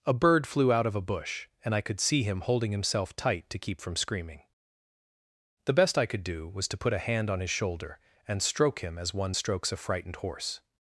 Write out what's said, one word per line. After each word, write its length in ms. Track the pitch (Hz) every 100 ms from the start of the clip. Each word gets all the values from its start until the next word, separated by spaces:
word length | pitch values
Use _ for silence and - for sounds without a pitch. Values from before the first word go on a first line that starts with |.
A 120 | -
bird 320 | 127 170 165 143
flew 260 | 147 131
out 140 | 117 113
of 80 |
a 120 | 104 92
bush, 400 | 92 - - - _
and 120 | 117
I 60 | 107
could 180 | - 101
see 240 | - 151
him 180 | 104 95
holding 300 | 107 123 113
himself 440 | 101 95 110 92
tight 320 | - 131 92 -
to 80 | 101
keep 200 | - 92
from 160 | -
screaming. 460 | 87 - 101 82 71 _ _ _ _ _ _ _ _ _ _ _ _
The 80 | -
best 220 | 139 185
I 120 | - 117
could 160 | 107
do 260 | 90 82 80
was 180 | 98 -
to 80 | 98
put 160 | 123
a 120 | 101
hand 240 | - 113 107
on 100 | 92
his 120 | 92
shoulder 480 | - 101 85 82 - _ _ -
and 140 | 101
stroke 380 | - - 151 -
him 180 | 87 85
as 160 | 90
one 220 | 98 95
strokes 400 | 92 - 92 -
a 40 | 92
frightened 380 | - 92 90 -
horse. 440 | 95 - - - _ _